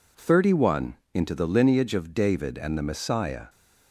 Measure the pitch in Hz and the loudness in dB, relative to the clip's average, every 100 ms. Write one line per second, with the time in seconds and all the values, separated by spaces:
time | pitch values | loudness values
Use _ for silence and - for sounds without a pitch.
0 | _ _ - 170 196 175 110 73 62 - | _ _ 2 4 4 4 2 2 -4 -10
1 | _ 92 82 85 82 104 131 131 123 98 | _ -4 -2 -2 0 4 4 4 0 -4
2 | 82 80 101 87 71 64 76 78 73 - | -4 -2 0 0 -4 -8 -6 -4 -4 -6
3 | - 113 87 62 53 _ _ _ _ | -4 -4 -4 -8 -14 _ _ _ _